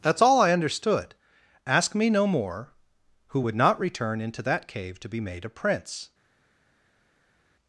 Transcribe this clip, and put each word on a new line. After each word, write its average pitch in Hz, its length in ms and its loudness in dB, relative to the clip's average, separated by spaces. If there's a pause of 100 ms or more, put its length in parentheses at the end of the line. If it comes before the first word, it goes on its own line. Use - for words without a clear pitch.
That's 160 200 2
all 254 180 6
I 185 120 6
understood; 170 640 0 (500)
ask 143 280 0
me 220 160 2
no 208 180 2
more, 107 460 -4 (540)
who 135 140 -2
would 117 160 -2
not 139 240 4
return 113 420 -4
into 113 220 -8
that 135 240 -2
cave 92 340 -10
to - 80 -12
be 113 100 -6
made 90 260 -8
a 90 40 -10
prince." - 600 -6 (1600)